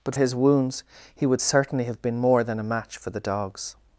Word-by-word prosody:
But - - -5
his 130 -2 +2
wounds 135 0 +3 0.3
he 145 - -1
would 130 -1 +2
certainly 140 -3 +2
have 120 -1 -8
been 120 -1 -2
more 125 -1 +4
than 110 -1 -5
a - - -6
match 115 0 -5
for - - -10
the 105 - -7
dogs. 100 -2 -6
125 Hz, 225 wpm, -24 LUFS, 110-135 Hz, 0.3 s, more